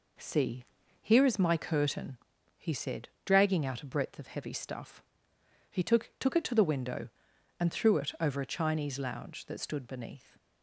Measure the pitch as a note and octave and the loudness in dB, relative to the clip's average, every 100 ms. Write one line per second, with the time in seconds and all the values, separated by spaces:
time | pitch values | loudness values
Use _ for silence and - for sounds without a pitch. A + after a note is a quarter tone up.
0 | _ _ - D#3 C3 B2+ - _ _ _ | _ _ -2 -2 -2 -6 -14 _ _ _
1 | - A#3 C#4 G#3 F3+ E3 - D#3 D3 - | 4 6 6 4 2 2 0 0 0 -2
2 | C3 B2+ _ _ _ _ - D3 - B2 | -8 -12 _ _ _ _ -6 -4 -4 -6
3 | - _ - F#3+ G3+ F3+ C#3 B2+ C#3 D3 | -10 _ 4 4 6 2 0 -4 -4 -2
4 | C3+ - C#3 D3 - C3 - - C3+ - | -2 -6 -8 -8 -6 -10 -8 -10 -10 -18
5 | _ _ _ _ _ _ _ F#3 F3+ A3+ | _ _ _ _ _ _ _ -4 2 2
6 | - _ C4 E4+ - A3 D#3+ C#3 A#2+ C3 | 2 _ 0 0 2 2 4 0 -2 -6
7 | B2+ _ _ _ _ _ E3+ - A3+ E3+ | -10 _ _ _ _ _ -2 2 2 2
8 | C#3 - D#3 C3 C3+ - D#3 D#3 D3 C3 | -2 -2 -2 -2 -6 -2 0 0 -4 -4
9 | C3 A#2 B2+ - - - - D3 B2 B2+ | -6 -6 -10 -14 -10 -10 -6 -6 -6 -10
10 | A#2+ C#3 _ _ _ _ | -10 -12 _ _ _ _